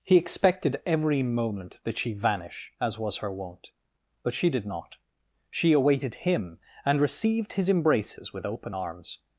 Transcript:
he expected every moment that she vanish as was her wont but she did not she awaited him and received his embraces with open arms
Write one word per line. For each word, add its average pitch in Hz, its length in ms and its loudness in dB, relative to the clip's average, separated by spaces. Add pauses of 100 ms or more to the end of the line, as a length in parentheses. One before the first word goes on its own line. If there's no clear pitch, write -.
he 185 140 6
expected 175 680 2
every 156 380 2
moment 117 600 -2
that 113 140 -2
she 117 160 -4
vanish 101 680 -4
as 113 180 -2
was 107 180 -2
her 101 140 -4
wont 92 400 -10 (520)
but 123 100 -2
she - 160 0
did 123 160 -2
not 90 320 -8 (540)
she 165 220 2
awaited 139 420 2
him 107 440 -2 (260)
and 143 160 2
received 220 520 0
his 185 180 0
embraces 143 640 0
with 98 120 -8
open 104 300 -6
arms 87 460 -8 (200)